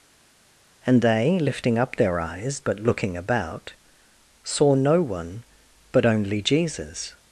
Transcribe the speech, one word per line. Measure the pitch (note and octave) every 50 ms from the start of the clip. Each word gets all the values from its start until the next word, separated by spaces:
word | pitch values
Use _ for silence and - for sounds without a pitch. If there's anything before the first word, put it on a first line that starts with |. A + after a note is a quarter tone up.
| _ _ _ _ _ _ _ _ _ _ _ _ _ _ _ _ -
And | B2 B2+ A#2+
they, | A#2 A#2 A2+ A2 A2+ D3+ F#3 F#3
lifting | D3+ C3+ B2+ - - B2+ A2+ A#2
up | B2+ - -
their | - A#2+ F#2+ F2 E2+
eyes | D#2+ E2 E2+ F2+ G#2+ C3+ C#3 -
but | _ A2+ G2+ G2+
looking | G#2+ A#2+ A#2+ - - G2+ F2
about, | F2 F2+ F#2+ B2 A#2 F2 D#2+ - - _ - - _ _ _ _ _ _ _ _ _ _ _ _ _
saw | _ - - - D3+ C#3+ C#3
no | C3+ C3+ C#3 D#3+ F3+
one | F3 A#2+ F#2+ F2 E2 E2+ F#2+ A2+ - _ _ _ _ _ _ _ _ _
but | - C3 A#2+
only | A#2 A2 G#2+ G#2 G2 G#2 G#2
Jesus. | G2+ - C#3 D#3 F3 D#3 - - D#2 D2+ E2+ - - - - _ _ _